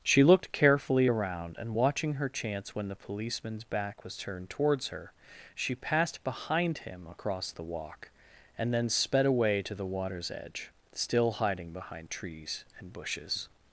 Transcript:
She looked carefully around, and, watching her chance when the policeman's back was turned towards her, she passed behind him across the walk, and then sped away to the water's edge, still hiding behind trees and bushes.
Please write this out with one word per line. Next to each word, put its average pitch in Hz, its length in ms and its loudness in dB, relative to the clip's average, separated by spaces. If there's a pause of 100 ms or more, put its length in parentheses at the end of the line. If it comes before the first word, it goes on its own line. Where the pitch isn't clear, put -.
She - 200 8
looked 180 280 8
carefully 139 560 6
around, 92 540 0
and, 110 160 -6
watching 143 420 2
her 135 140 -2
chance 101 460 -6
when 101 140 -4
the 98 140 -8
policeman's 110 640 -6
back 104 400 -6
was - 140 -12
turned 92 320 -8
towards 143 380 0
her, 85 260 -12 (400)
she - 220 -4
passed - 480 -2
behind 160 540 -2
him 90 280 -12
across 92 460 -4
the - 100 -10
walk, 82 480 -8 (480)
and 120 160 0
then 120 160 2
sped - 360 2
away 113 360 4
to 95 140 -6
the 95 100 -4
water's 95 460 -4
edge, - 400 -10 (220)
still 117 380 2
hiding 90 400 -2
behind 85 380 -10
trees 80 540 -8 (160)
and 90 120 -14
bushes. - 560 -8 (240)